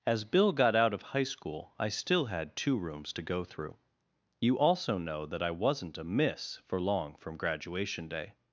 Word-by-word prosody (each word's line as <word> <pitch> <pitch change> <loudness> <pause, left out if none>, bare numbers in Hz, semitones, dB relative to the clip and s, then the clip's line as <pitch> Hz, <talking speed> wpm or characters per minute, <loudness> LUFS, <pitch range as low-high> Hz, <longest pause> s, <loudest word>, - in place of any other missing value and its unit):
As 115 -2 +1
Bill 190 - +5
got 115 -10 +5
out 115 -1 +6
of - - -8
high 135 0 +3
school, 130 - -7
I 105 - 0
still 165 - +2
had 80 -7 -5
two 135 -4 +1
rooms 75 -4 -6
to - - -5
go 90 +2 -3
through. - - -10 0.6
You 125 +2 +4
also 160 - +4
know 80 -3 -5
that 75 - -5
I 85 - +1
wasn't 90 - -1
a 80 - -8
'Miss' 85 - 0
for 95 - -2
long 90 -5 -1
from 80 -1 -11
graduation 85 +3 -3
day. - - -7
95 Hz, 195 wpm, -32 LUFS, 80-115 Hz, 0.6 s, out